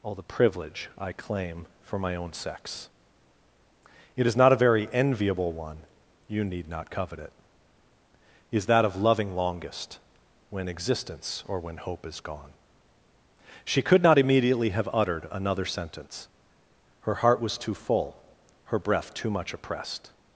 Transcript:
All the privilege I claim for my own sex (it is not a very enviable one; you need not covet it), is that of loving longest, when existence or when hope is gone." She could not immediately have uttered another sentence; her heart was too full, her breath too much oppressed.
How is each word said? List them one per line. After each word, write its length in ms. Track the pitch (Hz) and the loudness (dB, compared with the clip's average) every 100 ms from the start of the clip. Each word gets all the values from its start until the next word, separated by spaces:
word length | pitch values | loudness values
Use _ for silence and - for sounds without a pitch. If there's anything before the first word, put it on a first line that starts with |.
All 120 | 110 | -8
the 80 | 95 | -10
privilege 640 | - - 117 90 78 - - - | -10 2 2 2 -10 -12 -14 -10
I 140 | 95 | -10
claim 560 | - - 104 90 85 85 _ | -10 -6 -4 -4 -8 -14 _
for 160 | - 101 | -8 -4
my 160 | 92 | -4
own 180 | 87 87 | -4 -6
sex 560 | - - - - - - _ _ _ _ _ _ _ _ _ _ - - | -8 -10 -10 -14 -14 -16 _ _ _ _ _ _ _ _ _ _ -20 -12
(it 100 | - | 0
is 100 | 120 | 2
not 160 | 110 131 | 6 6
a 120 | 127 | 8
very 260 | 123 110 107 | 6 4 2
enviable 640 | 120 139 117 101 90 87 | 0 2 2 0 2 -2
one; 280 | 80 78 78 78 _ _ _ - | -4 -10 -12 -18 _ _ _ -6
you 160 | 107 | -4
need 240 | 101 90 80 | -2 -4 -8
not 220 | 82 - | -10 -8
covet 300 | - 92 78 | -6 -6 -8
it), 140 | 76 _ _ _ _ _ _ _ _ _ _ _ _ | -16 _ _ _ _ _ _ _ _ _ _ _ _
is 140 | 110 | -4
that 180 | 95 117 | 4 4
of 160 | 107 92 | 4 2
loving 360 | 110 110 101 | 2 2 0
longest, 640 | 90 90 87 82 - - - _ _ _ _ _ | -2 -2 -2 -10 -12 -14 -16 _ _ _ _ _
when 180 | 98 92 | -6 -6
existence 760 | 85 90 123 - 80 - - - | -6 -2 -2 -4 -12 -10 -12 -6
or 120 | 95 | -6
when 180 | 85 82 | -6 -10
hope 260 | - 87 82 | -10 -10 -10
is 120 | - | -12
gone." 340 | - 76 69 - _ _ _ _ _ _ _ _ - - | -12 -12 -14 -20 _ _ _ _ _ _ _ _ -20 -18
She 200 | - 139 | -2 -2
could 180 | - 185 | 6 6
not 160 | 170 147 | 8 8
immediately 540 | 135 135 123 123 113 | 8 6 4 2 0
have 180 | 98 101 | 0 0
uttered 360 | 113 98 82 80 | 0 0 -2 -6
another 340 | 95 98 95 | -4 -2 0
sentence; 640 | 90 - 82 - 71 - - _ _ _ _ _ _ _ | -2 -4 -8 -12 -16 -16 -18 _ _ _ _ _ _ _
her 140 | - | -4
heart 240 | 101 120 117 | 4 4 4
was 200 | 113 - | 0 -4
too 160 | - | -6
full, 420 | 101 - 110 71 - - _ _ _ | -6 0 0 0 -10 -20 _ _ _
her 140 | - 107 | -4 -2
breath 340 | 104 92 - | 0 0 -2
too 160 | - 113 | -6 -4
much 240 | 101 85 | -4 -6
oppressed. 580 | - - 80 - - - _ _ | -12 -8 -8 -8 -12 -16 _ _